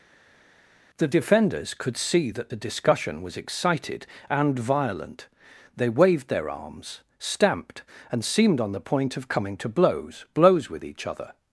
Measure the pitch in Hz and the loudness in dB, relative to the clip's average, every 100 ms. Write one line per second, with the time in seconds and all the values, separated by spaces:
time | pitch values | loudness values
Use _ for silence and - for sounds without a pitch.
0 | _ _ _ _ _ _ _ _ _ - | _ _ _ _ _ _ _ _ _ -2
1 | 156 165 - 214 202 76 - - 131 113 | 2 2 4 4 4 0 -8 -6 -6 -4
2 | - 175 135 110 - 113 107 - - - | 0 0 0 -6 -8 -8 -8 0 2 2
3 | - 76 90 - - - 180 170 - - | 0 -8 -10 -10 -10 -2 0 0 -4 -10
4 | - - - 143 147 131 117 143 131 87 | -12 -20 -4 0 2 0 0 0 0 -4
5 | 73 - - _ - - - - 123 117 | -10 -16 -20 _ -20 -20 -20 -4 -2 4
6 | 190 160 - 101 76 73 80 - - - | 4 4 -2 -4 -4 -8 -12 -14 -16 -18
7 | _ _ - - 202 98 - - - - | _ _ -10 2 2 2 -8 -20 -20 -20
8 | - 117 - - 220 143 104 98 - 143 | -6 -4 0 4 4 4 0 -6 -2 -2
9 | 135 - 127 - 98 101 120 110 175 78 | 0 -6 -4 -4 -4 -6 -4 2 2 2
10 | 76 - - 143 180 180 101 80 76 73 | -8 -16 -6 6 6 6 -2 -10 -10 -10
11 | - 78 - - _ | -10 -8 -12 -16 _